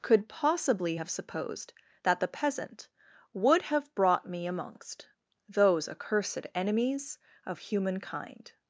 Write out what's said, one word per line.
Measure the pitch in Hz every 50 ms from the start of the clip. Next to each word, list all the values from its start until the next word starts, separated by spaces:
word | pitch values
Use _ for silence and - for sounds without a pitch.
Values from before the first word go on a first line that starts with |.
Could | - - 233 208 214
possibly | - - - - 302 339 339 - 294 233 185 185 170 165
have | 165 160 160
supposed | - - 175 - - 160 143 - - - - - _ - _ _ _ _
that | - 185 180 180
the | 185 180
peasant | - - - 294 269 - - - - - - _ _ _ _ _ _ - _ _
would | _ 190 196 254 311 359
have | - - 294 294 285 _ _
brought | - 190 185 180 - - 190
me | 175 175 170
amongst | 175 180 175 151 - - - - - - - - _ _ _ _ _ _ _ _ -
those | 196 202 202 196 175 160 151 -
accursed | - _ - - 220 208 196 - - - - - _
enemies | 180 185 202 214 226 240 262 277 277 277 - - _ _ _ _ _ _
of | - 180 -
humankind! | - - 214 202 190 190 185 190 - - - 147 - - - - - - _ _ _